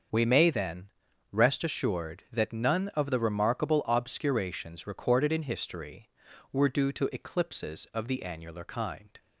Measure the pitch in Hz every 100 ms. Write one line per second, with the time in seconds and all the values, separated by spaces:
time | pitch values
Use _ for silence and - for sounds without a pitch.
0 | _ 113 117 131 170 127 92 90 101 _
1 | _ _ _ 101 123 - 165 - 123 87
2 | 80 82 _ 113 110 113 123 180 196 -
3 | 139 127 113 104 107 127 147 151 - 120
4 | 120 - 143 123 92 - 82 85 - 98
5 | - 123 147 160 139 113 - 87 73 73
6 | - _ - - - 135 139 143 139 -
7 | 135 123 - - 170 - 78 80 - 113
8 | 117 131 90 80 82 85 85 120 104 71
9 | - - _ _